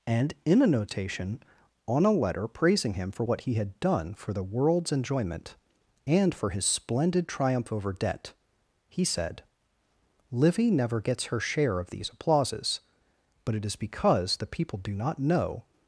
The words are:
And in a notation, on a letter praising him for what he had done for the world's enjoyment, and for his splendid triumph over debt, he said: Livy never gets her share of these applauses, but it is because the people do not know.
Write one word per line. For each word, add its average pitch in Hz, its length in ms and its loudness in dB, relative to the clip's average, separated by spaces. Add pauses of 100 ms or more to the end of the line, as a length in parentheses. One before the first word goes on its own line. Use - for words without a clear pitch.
And 120 280 0 (120)
in 190 160 6
a 277 60 6
notation, 104 720 -2 (460)
on 139 180 2
a 214 60 4
letter 113 360 0
praising 160 460 2
him 90 180 -4
for - 120 -4
what 113 220 0
he 123 140 -2
had 101 260 -2
done 107 340 0
for - 180 -8
the 95 100 -4
world's 147 500 0
enjoyment, 120 640 -4 (520)
and 180 280 4
for - 160 -2
his 87 160 -2
splendid 170 640 0
triumph 127 440 0
over 101 200 -2
debt, - 400 -4 (560)
he - 160 -2
said: - 380 -4 (920)
Livy 170 380 4
never 120 300 2
gets - 260 -2
her 120 140 -2
share 117 400 0
of 90 100 -6
these 98 200 -8
applauses, - 680 0 (640)
but 110 100 -2
it 107 120 -2
is 101 100 -4
because 107 600 2
the 104 80 -6
people - 320 -6
do 101 160 -6
not 113 240 -4
know. 139 460 0 (240)